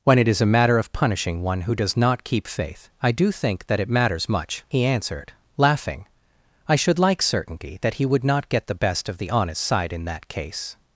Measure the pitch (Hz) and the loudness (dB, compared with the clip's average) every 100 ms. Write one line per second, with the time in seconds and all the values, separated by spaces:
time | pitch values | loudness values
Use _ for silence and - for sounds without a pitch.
0 | - 131 113 104 107 113 120 117 - - | 6 6 4 4 4 6 6 4 0 -2
1 | 131 95 - 85 90 92 87 113 101 - | 0 0 -4 -2 -2 -2 -2 -2 0 2
2 | 120 123 - 113 - - 80 - - _ | 2 0 -2 -4 -2 -6 -6 -8 -20 _
3 | 123 117 196 - 127 95 - 104 110 120 | -2 2 0 0 -2 -2 -2 -2 0 2
4 | 120 82 - 101 78 - _ 135 127 123 | 2 0 -2 -2 -4 -12 _ -2 0 0
5 | - 73 - - _ - 139 147 - 71 | -4 -10 -12 -20 _ 2 2 2 -4 -10
6 | - _ _ _ _ _ - 151 - 165 | -14 _ _ _ _ _ 0 2 2 2
7 | 185 185 - 104 78 80 71 - 117 - | 2 2 0 -2 -4 -12 -12 -4 -4 0
8 | 135 135 135 143 - 120 - 92 98 87 | 0 2 2 -2 0 -4 -2 -2 -2 -2
9 | - 92 87 117 87 80 - 107 85 85 | -6 -6 -2 0 0 -4 -2 -2 -2 -6
10 | 82 80 - - 76 - - - _ | -6 -8 -8 -8 -8 -10 -12 -16 _